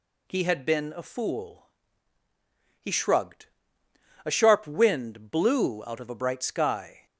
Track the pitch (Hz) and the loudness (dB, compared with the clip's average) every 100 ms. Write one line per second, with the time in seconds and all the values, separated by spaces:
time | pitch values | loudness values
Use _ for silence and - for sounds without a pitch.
0 | _ _ _ 190 175 165 131 156 151 170 | _ _ _ -2 0 0 0 0 -2 -8
1 | - - 214 123 90 - _ _ _ _ | -10 -6 -4 -4 -8 -16 _ _ _ _
2 | _ _ _ _ _ _ _ _ 202 - | _ _ _ _ _ _ _ _ -6 -4
3 | - 143 90 - - _ _ _ _ _ | 2 2 2 -16 -20 _ _ _ _ _
4 | _ - - - 220 208 156 151 226 151 | _ -10 -4 4 6 6 2 2 2 2
5 | 117 104 107 160 202 277 165 107 110 117 | -6 -12 -6 0 2 2 0 -2 -10 -10
6 | 117 113 127 127 - - 147 107 87 92 | -10 -4 -4 -2 -6 0 0 0 -8 -20
7 | _ | _